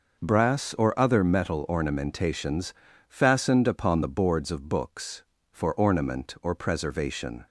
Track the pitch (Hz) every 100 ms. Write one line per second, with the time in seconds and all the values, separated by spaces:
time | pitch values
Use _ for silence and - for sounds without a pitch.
0 | _ _ 85 107 120 135 - - 110 -
1 | 127 117 90 92 90 78 71 85 78 69
2 | 73 - 87 76 71 78 92 - - -
3 | _ - 135 131 - 127 120 98 98 82
4 | 76 69 92 82 71 80 71 85 62 -
5 | - - _ _ _ - 85 - 104 87
6 | 67 64 67 - 85 87 - 82 78 69
7 | 71 - 65 58 57